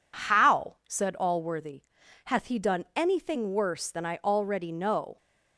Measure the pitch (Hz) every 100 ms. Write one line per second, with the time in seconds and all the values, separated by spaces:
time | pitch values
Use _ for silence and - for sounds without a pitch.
0 | _ - - 208 277 147 - _ _ -
1 | 196 185 180 175 165 160 151 139 _ _
2 | - - - 240 - 240 196 180 - -
3 | 349 370 - 302 208 196 196 165 - 165
4 | 170 170 - 208 202 202 170 165 196 185
5 | - - _ _ _